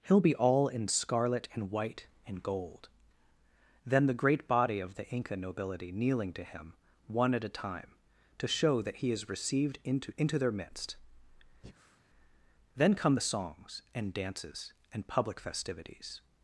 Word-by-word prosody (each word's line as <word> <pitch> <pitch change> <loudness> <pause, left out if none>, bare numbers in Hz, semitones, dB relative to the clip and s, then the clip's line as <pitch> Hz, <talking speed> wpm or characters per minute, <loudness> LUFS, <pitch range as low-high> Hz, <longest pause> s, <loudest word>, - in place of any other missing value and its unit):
He'll 200 +2 +8
be 165 -6 +6
all 130 +3 +6
in 120 -5 -4
scarlet 120 +3 +2
and 105 -5 -5
white 110 +2 -4 0.2
and 95 -6 -9
gold. 95 -4 -6 1.0
Then 135 +3 +5
the 125 -3 +1
great 140 +2 +4
body 120 -4 +4
of 95 0 -8
the - - -9
Inca 125 -4 -5
nobility 95 -1 -7
kneeling 115 -2 0
to - - -9
him, 80 +2 -14 0.3
one 125 +3 +3
at 115 -2 -1
a 105 - -5
time, - - -8 0.4
to - - -3
show 150 -7 +4
that 105 - -6
he 130 -4 -1
is 110 -2 -4
received 135 +8 0
into 130 0 -2
into 155 0 +2
their 125 -4 +2
midst. 100 -2 -7 1.8
Then 205 - +7
come 155 -7 +4
the 130 - +3
songs, - - -3
and 105 -6 -4
dances, 95 -1 -7 0.2
and - - -7
public - - -1
festivities." - - -8
120 Hz, 155 wpm, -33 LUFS, 100-135 Hz, 1.8 s, He'll